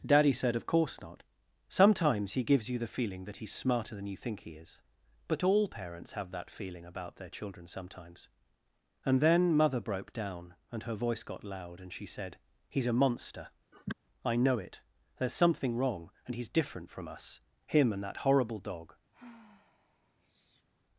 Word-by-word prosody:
Daddy 145 Hz, -1 st, +7 dB
said 120 Hz, -1 st, +1 dB
of 115 Hz, -, -2 dB
course 165 Hz, -2 st, +2 dB
not, -, -, -14 dB, 0.5 s
sometimes 150 Hz, -, +6 dB
he 130 Hz, -, +1 dB
gives 125 Hz, -1 st, +3 dB
you 125 Hz, -1 st, -1 dB
the 115 Hz, -, -2 dB
feeling 95 Hz, -6 st, -4 dB
that 105 Hz, 0 st, -9 dB
he's 110 Hz, -1 st, -4 dB
smarter 120 Hz, -3 st, 0 dB
than 100 Hz, 0 st, -7 dB
you 100 Hz, -1 st, -6 dB
think 110 Hz, -4 st, -6 dB
he -, -, -12 dB
is 80 Hz, +1 st, -15 dB, 0.5 s
but -, -, 0 dB
all 205 Hz, +2 st, +5 dB
parents 85 Hz, -3 st, -9 dB
have 100 Hz, -3 st, -6 dB
that 90 Hz, -2 st, -7 dB
feeling 90 Hz, -4 st, -8 dB
about 90 Hz, 0 st, -9 dB
their 95 Hz, -2 st, -11 dB
children 95 Hz, -2 st, -9 dB
sometimes. 90 Hz, -1 st, -10 dB, 0.8 s
And 130 Hz, 0 st, +4 dB
then 170 Hz, +1 st, +6 dB
mother 150 Hz, -4 st, +5 dB
broke 100 Hz, -4 st, -5 dB
down 90 Hz, -5 st, -7 dB, 0.2 s
and 115 Hz, -, -5 dB
her 115 Hz, -, -4 dB
voice 120 Hz, +1 st, -1 dB
got -, -, -9 dB
loud 90 Hz, -3 st, -9 dB
and 90 Hz, -1 st, -11 dB
she -, -, -7 dB
said -, -, -5 dB, 0.3 s
he's 130 Hz, -3 st, -1 dB
a -, -, +3 dB
monster, 120 Hz, 0 st, +1 dB, 0.8 s
I 115 Hz, -, +1 dB
know 125 Hz, 0 st, +4 dB
it, -, -, -10 dB, 0.4 s
there's 125 Hz, -1 st, +1 dB
something 155 Hz, -8 st, +4 dB
wrong 120 Hz, -10 st, -1 dB, 0.2 s
and 125 Hz, -, -4 dB
he's 120 Hz, 0 st, -5 dB
different 160 Hz, -3 st, -1 dB
from -, -, -10 dB
us, -, -, -8 dB, 0.3 s
him 140 Hz, -7 st, +5 dB
and 100 Hz, 0 st, -5 dB
that 100 Hz, -, -6 dB
horrible 130 Hz, -5 st, +3 dB
dog. 85 Hz, -4 st, -9 dB
115 Hz, 175 wpm, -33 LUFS, 95-130 Hz, 0.8 s, Daddy